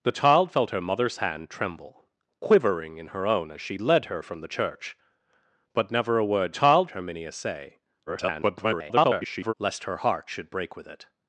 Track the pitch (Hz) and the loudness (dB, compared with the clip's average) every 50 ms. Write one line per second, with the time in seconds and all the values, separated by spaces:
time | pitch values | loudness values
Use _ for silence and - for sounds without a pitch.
0 | _ 123 - - - 147 143 165 185 175 - 143 120 98 - 95 87 90 95 110 | _ -2 0 4 6 6 6 6 4 2 2 0 0 2 0 -4 -2 0 0 0
1 | 123 117 - - 107 90 78 78 80 - - - 110 95 85 73 71 71 - _ | 0 -2 -2 -2 -4 -4 -4 -6 -10 -12 -6 -4 -4 -4 -4 -10 -16 -18 -18 _
2 | _ _ _ _ _ _ _ _ - - 220 190 127 104 92 82 80 80 80 80 | _ _ _ _ _ _ _ _ 4 6 6 6 6 4 0 0 -4 -8 -10 -12
3 | 82 78 - 98 95 104 110 95 82 78 76 73 - - 98 92 107 135 170 156 | -14 -10 -6 -4 0 2 2 2 0 -4 -12 -12 -10 -8 -8 -4 2 4 4 4
4 | 104 - - - 87 - 87 80 80 80 - - 110 85 - _ - - - _ | 2 -2 -8 -8 -6 -8 -10 -10 -10 -8 -4 -4 -4 -4 -4 _ -14 -16 -16 _
5 | _ _ _ _ _ _ _ _ _ _ _ _ _ _ _ 117 107 101 113 120 | _ _ _ _ _ _ _ _ _ _ _ _ _ _ _ -2 -2 0 -2 -2
6 | 113 117 117 113 107 101 104 98 92 82 - - 143 143 151 175 185 165 - 98 | 0 2 2 2 2 2 2 2 0 0 0 6 6 8 8 8 4 0 -6 -8
7 | 92 87 82 82 82 78 - - - 110 87 73 69 69 _ _ _ _ _ _ | -8 -8 -8 -8 -10 -10 -12 -8 -8 -6 -6 -8 -12 -16 _ _ _ _ _ _
8 | _ - 87 - - - 80 78 78 104 90 - - 110 107 82 80 76 - 135 | _ -10 -8 -4 -4 -4 -4 0 -2 -2 -2 0 -2 -2 -2 -2 -4 0 2 4
9 | 160 135 117 90 - - - - - 113 110 _ 101 98 - - - 101 90 80 | 4 4 2 0 -4 -8 -8 -6 -4 -4 -4 _ -2 -4 -4 -4 -6 -6 -6 0
10 | - 123 92 76 - - - - 82 _ - 95 90 - - 87 78 76 78 _ | 0 0 0 0 -6 -10 -12 -12 -12 _ -6 -6 -6 -6 -10 -16 -16 -16 -18 _
11 | - _ _ _ _ | -20 _ _ _ _